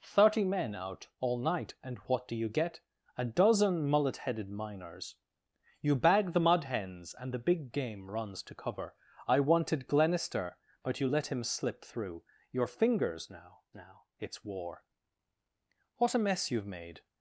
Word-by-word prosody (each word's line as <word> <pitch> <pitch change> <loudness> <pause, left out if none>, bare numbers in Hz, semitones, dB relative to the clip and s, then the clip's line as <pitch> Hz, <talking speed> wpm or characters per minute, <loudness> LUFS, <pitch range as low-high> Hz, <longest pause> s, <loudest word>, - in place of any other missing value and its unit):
Thirty 215 +1 +6
men 185 - -1
out 95 -1 -8
all 125 -1 0
night 160 +8 -2
and 125 -4 -8
what 125 +3 -1
do 115 - -5
you 115 -1 -2
get? 160 +7 -1 0.4
A 125 - -1
dozen 185 - +4
mullet 145 -2 +2
headed 105 -3 -4
miners. 100 -4 -9 0.6
You 145 -1 +3
bag 175 - +5
the 175 - +5
mud 170 0 +5
hens 95 - -5
and 125 0 -7
the 125 - -2
big 155 -1 0
game 110 -9 -5
runs 105 -2 -5
to - - -15
cover. - - -7 0.3
I 125 +2 +5
wanted 160 -1 +3
Glenister, 155 - +1 0.3
but 130 +1 -3
you 135 - +2
let 150 +3 +1
him 125 -4 -3
slip - - -2
through 95 -8 -7 0.3
your 125 -1 +1
fingers 215 - +1
now - - -19
now - - -19 0.2
it's - - -9
war. 90 -5 -8 1.1
What 240 +1 +2
a - - +5
mess 200 -4 +1
you've 115 -5 -2
made! 85 -4 -11
130 Hz, 165 wpm, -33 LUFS, 105-170 Hz, 1.1 s, Thirty